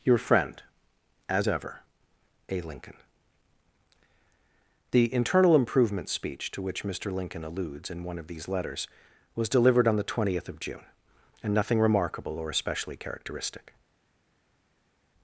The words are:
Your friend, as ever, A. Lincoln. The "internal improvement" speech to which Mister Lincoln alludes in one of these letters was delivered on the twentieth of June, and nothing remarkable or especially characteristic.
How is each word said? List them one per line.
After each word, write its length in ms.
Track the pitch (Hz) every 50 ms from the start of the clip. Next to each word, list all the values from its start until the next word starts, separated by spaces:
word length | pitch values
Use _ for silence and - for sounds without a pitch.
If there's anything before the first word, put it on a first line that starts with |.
| _
Your 140 | 127 123
friend, 420 | 117 - - 123 95 73 69 67 - - _ _ _ _ _ _ _ _ _ _ _ _ -
as 180 | - 98 101
ever, 360 | 110 87 78 - - - - _ _ _ _ _ _ _ _ _ _ _ _ _ -
A. 120 | 95 90
Lincoln. 340 | 82 80 73 62 - - - - _ _ _ _ _ _ _ _ _ _ _ _ _ _ _ _ _ _ _ _ _ _ _ _ _ _ _ _ _ _ _ _ _ _ _ _ _ _
The 200 | - 123 117 113
"internal 440 | 131 123 120 - - 185 185 175 165
improvement" 520 | 143 123 - - 135 123 107 104 92 76 -
speech 440 | - - - 82 69 - - -
to 80 | - -
which 240 | 92 95 90 - -
Mister 260 | 101 92 - - 104
Lincoln 320 | 92 92 92 85 - 85
alludes 480 | 80 78 85 92 92 78 71 73 80 -
in 140 | 87 85 87
one 120 | 87 87
of 120 | 85 80 80
these 180 | 85 80 78
letters 400 | 92 95 92 85 73 69 - - _ _ _ _ _ _ _ _ _ _
was 140 | 117 113 107
delivered 400 | - 127 117 127 120 123 113 113
on 80 | 107
the 80 | 104 101
twentieth 420 | - - 117 107 101 92 87 -
of 140 | - 78 82
June, 240 | - - 67 - - - _ _ _ _ _ _ _ _ _ _
and 100 | - 107
nothing 280 | 104 107 101 - 120 110
remarkable 580 | 110 110 107 101 87 85 - - 76 76 78 80
or 100 | 80 78
especially 460 | 78 - - - 80 - - - 71
characteristic. 800 | - - - - - _ - 76 - - - - - _ - _ _ _ _ _ _ _ _ _ _ _ _ _ _ _ _ _ _ _ _ _ _ _ _ _ _ _ _ _ _